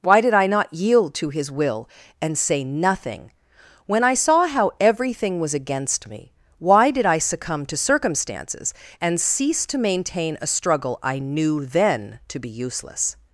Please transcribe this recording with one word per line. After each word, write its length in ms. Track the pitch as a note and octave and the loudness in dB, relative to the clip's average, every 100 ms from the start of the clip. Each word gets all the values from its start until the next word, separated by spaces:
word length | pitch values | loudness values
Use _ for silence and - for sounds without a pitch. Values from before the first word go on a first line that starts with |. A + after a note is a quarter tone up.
"Why 180 | F3+ G#3 | 6 6
did 120 | A#3+ | 6
I 140 | G#3+ F#3+ | 4 4
not 260 | G#3 - | 2 0
yield 400 | E3 G3+ A#3+ E3+ | -2 4 4 4
to 140 | - D3+ | -4 -4
his 220 | D3+ C#3+ | -4 -6
will 360 | C#3 D3 A2 A#2 - - _ | -2 -2 -2 -8 -20 -20 _
and 160 | D#3+ D3+ | -4 -2
say 260 | - D3 | 0 -2
nothing? 680 | C3 C#3+ F#3 F#3+ B2+ G#2 - _ _ _ - _ | -2 0 0 0 -6 -10 -14 _ _ _ -20 _
When 180 | - G#3+ | -2 2
I 100 | B3 | 2
saw 340 | B3+ - D#4+ F4 | 2 4 4 4
how 240 | C#4 G3 - | 2 0 4
everything 600 | G#3 A3 B3+ A#3 G#3 F3+ | 2 4 -4 -2 -4 -2
was 140 | D#3 | -2
against 540 | C#3+ C3+ C3+ C#3 - - | -4 -4 -4 -2 -6 -8
me, 240 | A2 - _ _ _ | -16 -18 _ _ _
why 340 | E3 G3+ C4 | 4 6 6
did 140 | C4 | 2
I 120 | G3+ D#3+ | 2 2
succumb 480 | - E3 - D3+ C#3+ | 0 -4 -4 -6 -4
to 100 | D3+ | -4
circumstances, 960 | - D4 A#3 C#3+ - F#2 - - - - - - | 0 2 2 -2 -4 -8 -10 -8 -8 -10 -20 -4
and 200 | E3+ E3+ | -2 -2
cease 460 | - - C#4 D#4+ - | -2 -2 -2 -2 -4
to 120 | C#4 | -2
maintain 600 | G#3+ F#3 F3+ F3+ D#3+ D#3 | 0 -2 -4 -4 -4 -4
a 60 | D3+ | -6
struggle 520 | - F#3 D3+ C3 A#2+ | -4 0 0 -2 -4
I 160 | C3 C3+ | -4 -4
knew 460 | C3+ D3 D#3 D3+ | -4 0 0 0
then 560 | C3+ D#3 G#3 B2 G#2 A2+ - | -2 2 2 0 -6 -16 -12
to 100 | C#3+ | -10
be 120 | B2 | -10
useless? 680 | A2 B2 - C3+ - - - _ | -8 -6 -8 -12 -6 -6 -6 _